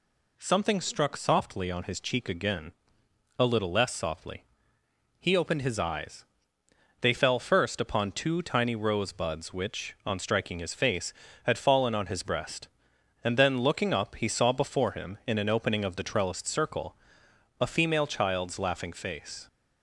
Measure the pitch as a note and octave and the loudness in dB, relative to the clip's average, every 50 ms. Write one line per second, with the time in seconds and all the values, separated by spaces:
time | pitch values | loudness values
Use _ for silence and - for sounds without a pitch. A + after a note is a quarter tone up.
0 | _ _ _ _ _ _ _ _ - - F#3 G3+ G#3 - G#3+ F#3 - - - - | _ _ _ _ _ _ _ _ 0 2 2 4 4 2 0 0 -2 -4 0 0
1 | D3 C#3 - - - - D3+ F#3 F#3+ - - G2+ F#2 F2+ F2+ F2+ F2 - F#2 - | 0 0 0 -2 2 4 4 4 2 -2 -6 -4 -2 -2 -2 -4 -4 -6 -8 -6
2 | - - - B2 - - F#2+ E2+ F#2+ G#2 G2+ E2 D#2 E2+ - _ _ _ _ _ | -4 -2 -2 -2 -2 -2 -4 -2 0 0 -2 -2 -6 -12 -16 _ _ _ _ _
3 | _ _ _ _ _ _ _ - B2+ B2 A#2 A2 G2 F2 F2 G#2+ B2 - - - | _ _ _ _ _ _ _ 2 2 4 4 2 0 2 2 2 2 2 0 -4
4 | - E2 D#2 - - - - - _ _ _ _ _ _ _ _ _ _ _ _ | -4 -4 -4 -6 -8 -12 -12 -12 _ _ _ _ _ _ _ _ _ _ _ _
5 | _ _ _ _ - F3 F#3+ F3+ D#3+ - E3+ D3 B2+ C3+ A2+ G#2 F2 E2+ D#2+ D2+ | _ _ _ _ 0 2 2 2 2 2 -2 0 0 -2 0 0 -2 -2 -2 -4
6 | - - - - - _ _ _ _ _ _ _ _ _ _ _ _ _ _ _ | -6 -10 -14 -20 -20 _ _ _ _ _ _ _ _ _ _ _ _ _ _ _
7 | - B2 A#2+ - - C3 B2+ A#2+ - - F#3+ F#3+ C3+ - - - A#2 - - A2 | 2 2 4 6 4 4 4 2 2 4 4 4 4 2 -2 -6 -4 0 0 0
8 | G2+ G2+ - - - D#3+ E3 F3 E3 - - B2 A#2+ A#2+ A#2 G#2+ G#2 A2 G#2+ G#2 | 0 0 -2 -2 -2 -2 -2 -2 -4 0 2 2 2 2 0 0 2 2 2 2
9 | G2 - - - F2+ E2 D#2+ D#2 E2 - - F#2 F#2 G#2 - - - - - _ | 0 -2 -4 -4 -2 -2 -2 -4 -8 -8 -4 -4 -4 -4 -4 -8 -10 -10 -14 _
10 | _ G#2+ G2 F2+ - - A2 G2 - - F2+ E2+ E2+ D#2+ - - C#3 B2+ F#2+ F2 | _ -4 -4 -4 0 0 0 0 0 -2 -6 -6 -6 -8 -2 2 2 2 2 0
11 | - - - - - - - - _ - A#2+ - - C#3+ C3+ C3+ C3 A#2+ A2 G#2 | -4 -8 -12 -14 -20 -20 -20 -4 _ 0 0 2 4 4 4 4 4 2 0 -2
12 | G2 F#2+ G2+ F2 - - F2 D#2+ D#2 - - - - - _ _ _ _ _ _ | -2 -2 -4 -6 -2 -2 -2 -4 -4 -8 -14 -14 -16 -20 _ _ _ _ _ _
13 | _ _ _ _ - A#2+ A#2+ B2+ C3+ C#3 C3+ B2+ A#2+ C#3 D#3 - G#3 G3+ C#3+ G2 | _ _ _ _ -2 0 4 6 6 6 4 2 0 0 0 0 -2 0 0 0
14 | G2+ - - - A#2+ G#2+ - - A#2+ A#2+ B2+ C3+ C#3 - - D3 B2+ G2+ - - | -2 -4 -4 -4 -4 -4 2 2 2 2 4 2 -2 0 0 0 0 0 -2 -6
15 | D#2+ E2+ G2+ - _ - A2+ G#2+ G2+ G#2+ G#2+ A2+ - A#2+ G#2+ G#2 G2+ F#2+ F2+ - | -10 -10 -12 -8 _ -2 -2 0 2 2 0 2 2 0 0 0 -2 -2 -4 -6
16 | F#2+ - - A2 G2 F2+ F2+ - - - - D#3 D#3 - - - - - - _ | -8 -2 0 0 0 0 -2 -6 -8 -4 -2 -2 -2 -2 -4 -6 -6 -6 -12 _
17 | _ _ - _ _ _ _ _ _ _ _ _ B2 - - - E3 E3 D#3+ D3+ | _ _ -20 _ _ _ _ _ _ _ _ _ -4 0 2 0 2 2 2 0
18 | D3 C#3+ - - G#2 F#2+ F#2 F#2 F#2 F2+ - - F#2+ F2+ F2 - - F2 E2 - | 0 -2 0 0 0 2 2 0 -2 -4 -4 -2 -2 -2 -2 -2 -6 -10 -8 -8
19 | - G2 E2 C#2+ - - - - - _ _ _ _ _ _ _ | -8 -8 -8 -8 -10 -14 -14 -14 -16 _ _ _ _ _ _ _